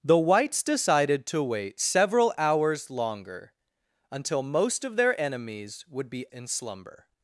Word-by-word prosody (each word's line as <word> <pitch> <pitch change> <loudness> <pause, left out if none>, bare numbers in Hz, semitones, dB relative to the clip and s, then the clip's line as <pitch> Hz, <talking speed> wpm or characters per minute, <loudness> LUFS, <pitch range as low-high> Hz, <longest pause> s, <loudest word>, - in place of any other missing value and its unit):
The 165 - +6
whites 195 - +3
decided 145 - +2
to 155 -3 -1
wait 105 -6 -6
several 225 +5 +3
hours 155 0 0
longer 115 -6 -8 0.6
until 135 0 -3
most 160 - -1
of 240 -5 -9
their 245 -3 +3
enemies 115 -7 -7
would 135 -1 -8
be 125 +1 -10
in 125 -1 -17
slumber. 105 -8 -8
145 Hz, 140 wpm, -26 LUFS, 125-185 Hz, 0.6 s, The